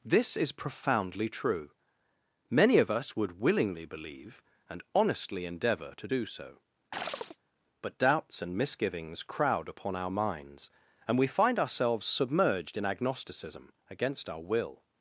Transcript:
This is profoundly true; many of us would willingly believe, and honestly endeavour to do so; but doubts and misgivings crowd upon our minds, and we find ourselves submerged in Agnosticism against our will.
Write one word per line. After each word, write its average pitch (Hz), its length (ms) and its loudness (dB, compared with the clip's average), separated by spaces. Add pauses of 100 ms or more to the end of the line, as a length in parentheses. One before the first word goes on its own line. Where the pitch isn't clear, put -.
This 170 320 2
is 147 160 2
profoundly 107 760 0
true; 87 400 -2 (800)
many 196 300 6
of 113 100 4
us 113 260 -2
would 92 240 -2
willingly 107 460 2
believe, 78 560 -12 (260)
and 87 140 -10 (140)
honestly 107 500 2
endeavour 87 520 -2
to - 100 -10
do 117 200 -2
so; 67 360 -12 (1200)
but - 180 -8
doubts 139 420 4
and 90 160 -4
misgivings 87 680 -2
crowd 110 420 0
upon 92 300 -6
our 92 140 -4
minds, 78 600 -4 (380)
and 123 100 2
we 135 80 6
find 220 320 4
ourselves 120 480 0
submerged 127 720 2
in 104 80 -2
Agnosticism 98 880 -4 (160)
against 127 400 -4
our 82 140 -8
will. 90 400 -2 (180)